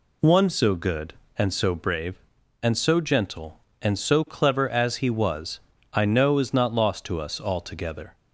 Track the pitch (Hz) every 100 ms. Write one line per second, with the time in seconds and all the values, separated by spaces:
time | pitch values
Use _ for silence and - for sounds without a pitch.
0 | _ _ 156 180 196 - 110 90 92 80
1 | 80 - _ - 101 - 98 85 - 82
2 | 85 95 _ _ _ _ 117 110 - 165
3 | 156 135 98 - 80 - _ _ 104 101
4 | - 147 160 - 143 131 131 120 120 -
5 | 131 110 101 78 78 - _ _ _ -
6 | 104 113 139 143 127 131 123 117 107 -
7 | - 85 73 - 104 90 - 80 82 76
8 | 76 _ _